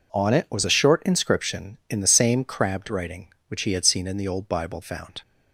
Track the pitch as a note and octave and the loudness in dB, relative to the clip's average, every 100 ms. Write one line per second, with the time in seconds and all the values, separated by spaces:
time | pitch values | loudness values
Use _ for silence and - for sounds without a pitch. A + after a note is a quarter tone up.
0 | _ - G2+ C#3 - G#2+ G2 - C#3 E3 | _ -2 2 2 0 -4 0 4 4 4
1 | - F3+ - F2 - F2 F#2+ G#2+ _ G#2+ | 2 0 -2 -6 -6 -8 -12 -16 _ -2
2 | G2 G#2+ A#2 B2 B2+ - G#2 F#2+ - G2+ | 4 6 6 2 -2 -2 -2 -2 -4 -6
3 | F2 F2+ - _ _ - - F#2 - G2 | -6 -10 -16 _ _ -6 -2 2 2 2
4 | F#2 G2 G2 F#2+ G2 F2 E2+ E2+ - E2 | -4 -4 -4 -4 -2 -4 -4 -8 -8 -10
5 | E2 - _ _ _ | -10 -16 _ _ _